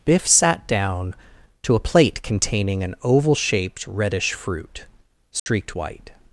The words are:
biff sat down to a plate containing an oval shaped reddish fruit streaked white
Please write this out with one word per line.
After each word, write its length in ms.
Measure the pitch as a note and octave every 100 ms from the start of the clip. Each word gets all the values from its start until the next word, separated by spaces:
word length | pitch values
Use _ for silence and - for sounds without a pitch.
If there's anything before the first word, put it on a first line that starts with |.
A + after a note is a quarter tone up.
biff 240 | - F3+ -
sat 400 | - E3+ - -
down 460 | G#2+ G2 F2+ F2+ - - - _ _
to 120 | -
a 40 | A2+
plate 440 | - F3 B2 -
containing 640 | - G#2 - G#2+ G2 F#2+
an 120 | F#2 -
oval 320 | B2+ C3+ D3+
shaped 500 | C#3+ - G#2 F#2 -
reddish 480 | - F#2+ G#2 F#2+ -
fruit 520 | - - E2+ - - - _ _ _ _
streaked 420 | - - A2 - F2
white 380 | D2+ - - - _